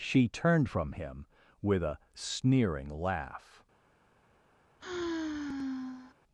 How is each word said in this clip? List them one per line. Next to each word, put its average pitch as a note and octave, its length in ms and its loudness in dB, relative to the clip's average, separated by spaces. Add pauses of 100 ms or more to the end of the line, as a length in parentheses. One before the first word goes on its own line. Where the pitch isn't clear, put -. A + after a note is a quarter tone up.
She B2+ 240 6
turned E3 400 4
from D#2 280 -2
him C#2 320 -10 (360)
with G2 220 4
a D2 140 -2 (160)
sneering G2+ 760 0
laugh. D#2 720 -6 (2750)